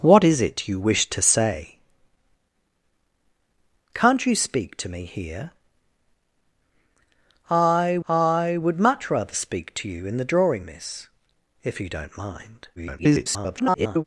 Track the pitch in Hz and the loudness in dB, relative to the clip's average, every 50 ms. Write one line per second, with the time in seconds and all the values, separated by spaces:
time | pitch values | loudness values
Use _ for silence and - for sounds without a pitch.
0 | - 156 190 214 185 165 160 131 107 82 - - - - 98 92 95 110 104 - | 10 10 8 10 8 6 4 4 0 0 -2 -6 -6 -6 -6 0 2 2 2 2
1 | - - - - - - - 117 110 110 92 76 71 - _ _ _ _ _ _ | 0 -4 -2 0 2 4 4 4 2 0 0 -4 -10 -16 _ _ _ _ _ _
2 | _ _ _ _ _ _ _ _ _ _ _ _ _ _ _ _ _ _ _ _ | _ _ _ _ _ _ _ _ _ _ _ _ _ _ _ _ _ _ _ _
3 | _ _ _ _ _ _ _ _ _ _ _ _ _ _ _ _ _ _ _ - | _ _ _ _ _ _ _ _ _ _ _ _ _ _ _ _ _ _ _ 2
4 | - 240 269 254 - 254 226 - - - - 131 95 - - - - 95 90 87 | 4 4 4 4 0 0 0 0 -2 -2 -2 -4 -4 -4 -10 -10 -10 -8 -8 -10
5 | 90 87 - 107 90 80 80 95 135 170 _ _ _ _ _ _ _ _ _ _ | -10 -10 -10 -10 -8 -8 -10 -10 -12 -12 _ _ _ _ _ _ _ _ _ _
6 | _ _ _ _ _ _ _ _ _ _ _ _ _ _ _ _ _ _ _ _ | _ _ _ _ _ _ _ _ _ _ _ _ _ _ _ _ _ _ _ _
7 | _ _ _ _ _ _ _ _ _ - 170 170 170 165 170 170 175 175 180 180 | _ _ _ _ _ _ _ _ _ 0 2 4 4 4 4 2 2 0 -2 -2
8 | 165 - 165 165 165 160 165 170 170 170 175 170 160 170 170 170 202 247 277 - | -2 0 0 2 2 2 2 0 0 -2 -2 0 0 -2 0 2 2 2 2 0
9 | - - 160 120 101 - - - - _ 113 90 80 - _ - - 104 90 85 | -4 -2 -2 -2 -2 -4 -6 -8 -6 _ -6 -6 -6 -8 _ -10 -10 -8 -10 -8
10 | 92 98 113 127 127 131 165 175 190 175 135 101 85 85 73 - - - - - | -8 -6 -4 -4 -4 0 2 2 2 2 0 -2 -6 -12 -16 -14 -14 -14 -14 -14
11 | - _ _ _ _ _ _ _ _ _ _ _ _ 127 - - 104 85 90 80 | -18 _ _ _ _ _ _ _ _ _ _ _ _ -8 -6 -6 -10 -8 -8 -10
12 | 73 73 - - 98 101 87 - - 110 113 - - - _ 87 82 76 69 - | -12 -12 -12 -10 -10 -10 -10 -12 -16 -20 -20 -20 -20 -20 _ -12 -12 -12 -10 0
13 | - 147 147 - 127 - - 202 202 95 - - 247 254 185 - - 110 196 165 | 2 2 2 2 0 -4 -6 -4 -6 -8 -4 -2 0 0 0 0 0 0 0 -2
14 | 156 | 0